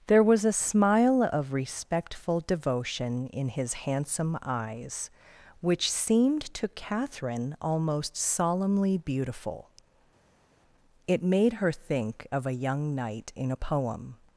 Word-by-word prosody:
There 215 Hz, -1 st, +9 dB
was 225 Hz, 0 st, +6 dB
a 220 Hz, -, +5 dB
smile 220 Hz, +5 st, +5 dB
of 145 Hz, -2 st, -2 dB
respectful 165 Hz, +5 st, -3 dB
devotion 125 Hz, -6 st, -2 dB
in 135 Hz, 0 st, -4 dB
his 125 Hz, 0 st, -3 dB
handsome 150 Hz, +4 st, -2 dB
eyes 115 Hz, -2 st, -5 dB, 0.5 s
which 175 Hz, 0 st, +2 dB
seemed 255 Hz, +7 st, +4 dB
to 220 Hz, -, -3 dB
Catherine 145 Hz, -, -5 dB
almost 155 Hz, -2 st, -1 dB
solemnly 195 Hz, +2 st, +2 dB
beautiful; 135 Hz, -, -6 dB, 1.4 s
it 180 Hz, -1 st, +2 dB
made 200 Hz, +6 st, +4 dB
her 190 Hz, -7 st, +1 dB
think 140 Hz, -10 st, -5 dB
of 135 Hz, -1 st, -2 dB
a 130 Hz, -, -2 dB
young 135 Hz, +3 st, -2 dB
knight 115 Hz, -3 st, -7 dB
in 130 Hz, 0 st, -3 dB
a -, -, -1 dB
poem. 125 Hz, -, -4 dB
150 Hz, 120 wpm, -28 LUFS, 130-195 Hz, 1.4 s, There